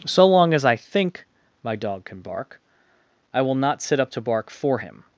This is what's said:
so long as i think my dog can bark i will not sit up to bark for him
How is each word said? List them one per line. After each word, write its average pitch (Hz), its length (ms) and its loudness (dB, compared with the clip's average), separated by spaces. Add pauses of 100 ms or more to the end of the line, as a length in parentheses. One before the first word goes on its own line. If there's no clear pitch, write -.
so 185 200 4
long 180 280 4
as 143 120 0
i 120 100 4
think 185 500 -4 (380)
my 113 120 -6
dog 101 300 -8
can 95 160 -18
bark 92 380 -12 (760)
i 131 100 2
will 131 120 0
not 135 280 -2
sit 143 160 0
up 131 120 -2
to 127 100 -8
bark 110 280 -4
for 131 300 -2
him 85 260 -14 (140)